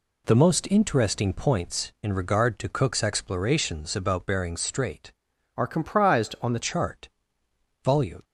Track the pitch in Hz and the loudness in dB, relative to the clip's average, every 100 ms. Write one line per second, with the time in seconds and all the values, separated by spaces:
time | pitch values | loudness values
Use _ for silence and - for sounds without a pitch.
0 | _ _ - 113 175 160 - 202 208 143 | _ _ 4 6 6 4 2 2 4 2
1 | 107 - 101 - - 107 87 - - _ | 0 0 -2 0 0 0 -2 -8 -8 _
2 | 107 95 90 104 120 107 98 - 131 - | -4 -2 0 2 2 0 -8 -2 -2 0
3 | 107 - - 92 101 156 - 82 78 107 | -2 -4 -4 -4 0 0 -2 -6 -6 -4
4 | 95 90 - 95 87 85 - - 117 - | -2 -2 -2 -2 -2 -4 -6 -4 -4 -6
5 | - _ _ _ _ - 120 165 151 - | -20 _ _ _ _ -6 -4 -4 -6 0
6 | 196 135 107 - 120 117 - 170 - - | 2 2 0 -4 -4 -4 -4 -2 -4 -6
7 | - _ _ _ _ _ _ _ - 147 | -20 _ _ _ _ _ _ _ 0 2
8 | 104 76 _ | 0 -6 _